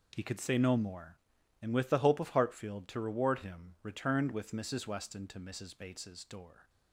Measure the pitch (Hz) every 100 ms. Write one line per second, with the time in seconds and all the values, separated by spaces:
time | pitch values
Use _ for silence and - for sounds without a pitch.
0 | _ - - 120 - 127 127 123 104 92
1 | 85 - _ _ _ _ 113 120 127 143
2 | 143 147 160 139 120 - 107 101 90 123
3 | 110 110 131 131 98 87 87 - 107 -
4 | 135 135 143 107 101 110 107 131 113 101
5 | - 101 98 98 92 92 95 - 95 92
6 | 98 87 - 101 85 - _ _ _